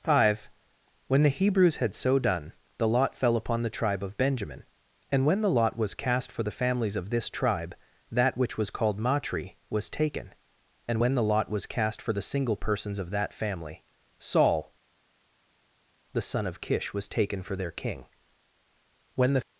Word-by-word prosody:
Five, 110 - +4 0.6
When 135 +2 +4
the 150 - +7
Hebrews 185 +2 +4
had 115 -6 -1
so 130 +1 +4
done, 85 - -1 0.3
the 115 - +3
lot 125 +4 +3
fell 120 -2 +2
upon 115 0 -1
the 115 - -1
tribe 100 -3 -1
of 100 +1 -7
Benjamin; 130 - -1 0.5
and 135 0 +3
when 190 +7 +3
the 210 - +3
lot 115 -8 +2
was 110 -4 0
cast 125 0 -1
for - - -4
the 105 -1 -4
families 125 -4 0
of 100 -1 -4
this 120 -2 +1
tribe, - - -1 0.4
that 125 +3 +3
which 125 -1 -1
was 105 -3 0
called 105 -4 0
Matri 125 +6 -1
was 105 0 -1
taken; 155 -1 -3 0.5
and 120 0 +1
when 125 +3 +3
the 120 -4 +2
lot 105 +1 +2
was 105 -2 -2
cast 110 -3 -1
for 115 - -2
the 100 - -3
single 130 -1 +2
persons 105 -1 -3
of 90 -3 -5
that 105 +1 -2
family, 85 -8 -6 0.3
Saul, - - +3 1.4
the - - 0
son - - +2
of - - -6
Kish, - - -2
was 100 0 -2
taken 100 -2 -1
for 95 +1 -5
their 90 -3 -4
king. - - -6 1.1
When 130 +2 +3
the. 130 - +3
115 Hz, 180 wpm, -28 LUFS, 105-130 Hz, 1.4 s, the